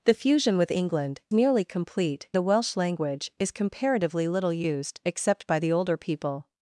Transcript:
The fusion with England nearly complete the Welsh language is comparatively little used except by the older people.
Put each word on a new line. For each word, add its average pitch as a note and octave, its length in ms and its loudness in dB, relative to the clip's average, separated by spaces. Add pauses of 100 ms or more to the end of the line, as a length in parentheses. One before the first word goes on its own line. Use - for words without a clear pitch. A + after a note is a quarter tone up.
The A3+ 100 6
fusion C4+ 420 2
with F3 140 2
England D#3 500 -2 (120)
nearly A#3+ 300 4
complete E3+ 720 -4
the F#3 60 4
Welsh G3+ 340 0
language E3 640 -2
is F#3+ 100 0
comparatively F#3+ 760 0
little F3+ 260 0
used D#3 500 -4
except - 440 -2
by D#3+ 100 0
the D#3+ 140 0
older F3 260 2
people. C#3+ 480 -6 (180)